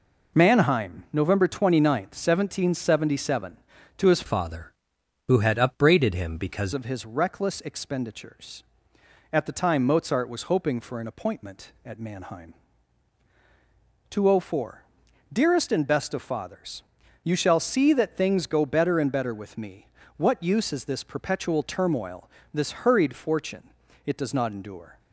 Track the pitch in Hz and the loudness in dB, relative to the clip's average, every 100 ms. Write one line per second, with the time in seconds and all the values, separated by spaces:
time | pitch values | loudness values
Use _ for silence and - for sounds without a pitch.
0 | _ _ _ 156 175 240 139 123 98 87 | _ _ _ 6 6 6 4 0 -2 -12
1 | - 151 151 196 185 - 190 165 151 123 | -6 -2 2 4 2 2 2 4 4 2
2 | 92 - - 170 202 - 180 165 - 156 | -4 -6 0 0 0 0 -2 0 0 0
3 | 156 143 - 127 90 - _ - - - | 0 -2 -2 -4 -6 -16 _ -20 -20 0
4 | 190 175 - 101 85 82 85 _ _ _ | 4 4 0 -2 -2 -10 -16 _ _ _
5 | _ _ - 127 107 107 127 _ 147 180 | _ _ 2 4 4 2 0 _ 4 6
6 | 120 92 85 80 95 - 98 139 123 127 | 4 -2 -6 -6 -8 -6 -4 -4 -6 -8
7 | 113 120 180 - 196 - 147 - - 135 | -6 -2 -4 -2 -6 -6 -12 -12 -8 -6
8 | 117 - - _ - - _ _ _ _ | -6 -10 -18 _ -20 -20 _ _ _ _
9 | _ _ _ 156 151 - 180 151 127 160 | _ _ _ -2 -2 -4 0 2 2 2
10 | - 135 120 117 - 180 160 120 - 120 | 0 -4 -4 -10 -2 -2 0 -4 -6 -10
11 | 113 - 220 214 101 95 - _ 113 110 | -10 -8 -8 -6 -12 -18 -20 _ -18 -12
12 | 110 101 87 92 80 - _ _ _ _ | -12 -12 -14 -16 -18 -20 _ _ _ _
13 | _ _ _ _ _ _ _ _ _ _ | _ _ _ _ _ _ _ _ _ _
14 | _ - 196 190 - 156 110 - _ _ | _ 2 4 2 0 -6 -6 -12 _ _
15 | _ _ _ 143 320 349 - 180 139 147 | _ _ _ 0 2 2 2 -2 2 0
16 | - 135 - 117 90 92 - - _ _ | 0 -8 -6 -8 -8 -14 -18 -18 _ _
17 | _ _ 165 175 185 165 - 262 285 277 | _ _ -4 0 4 2 2 2 4 4
18 | 214 - 190 190 147 151 143 151 170 170 | 0 0 2 2 0 -2 0 0 2 2
19 | 143 135 127 107 101 - 107 95 _ _ | 0 -2 -4 -8 -12 -12 -12 -14 _ _
20 | - - 180 262 170 214 - 139 - 135 | -20 -2 0 0 0 0 0 -6 -6 -8
21 | - - - 190 - 156 - - 269 139 | -8 -10 -4 -4 -2 -2 -2 -2 0 0
22 | 92 90 _ - _ 147 147 - 240 247 | -4 -12 _ -20 _ -6 -6 0 2 4
23 | 143 - - 156 - - - _ _ _ | 2 -2 -4 -4 -4 -16 -20 _ _ _
24 | - 139 131 135 117 101 101 90 80 - | -6 -4 -2 -2 -2 -4 -12 -14 -18 -20
25 | _ | _